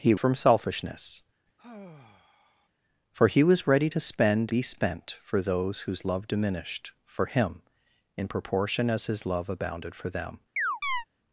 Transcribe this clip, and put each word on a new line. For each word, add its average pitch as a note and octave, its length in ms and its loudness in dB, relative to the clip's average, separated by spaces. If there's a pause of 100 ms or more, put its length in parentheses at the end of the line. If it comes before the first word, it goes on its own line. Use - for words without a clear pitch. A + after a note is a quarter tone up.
He A2+ 140 6
from B2+ 200 2
selfishness, - 880 0 (1900)
for - 160 6
he C#3 160 4
was F3 240 4
ready D3 240 4
to D#3 100 -4
spend A2 540 4
be A2+ 140 0
spent - 640 -2
for - 180 0
those F#2 400 0
whose - 240 -6
love F#2+ 240 -4
diminished G2+ 640 -4 (140)
for - 180 -2
him F#2 380 0 (560)
in G2 100 -4
proportion G2+ 600 -2
as A2 160 -2
his G#2+ 180 -4
love F2+ 240 -4
abounded F2 460 -8
for - 160 -8
them. E2+ 300 -8 (920)